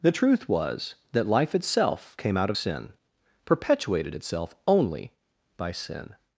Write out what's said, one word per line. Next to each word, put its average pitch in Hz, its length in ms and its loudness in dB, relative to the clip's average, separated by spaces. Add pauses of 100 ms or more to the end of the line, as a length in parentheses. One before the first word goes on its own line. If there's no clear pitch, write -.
The 165 100 6
truth 254 380 2
was 78 460 -2 (160)
that 113 160 2
life 123 260 4
itself - 640 0
came 101 180 0
out 95 140 2
of 104 100 -2
sin, 69 380 -6 (520)
perpetuated 98 680 0
itself 82 400 -6 (120)
only 104 460 2 (440)
by 87 160 -4
sin. - 420 -12 (240)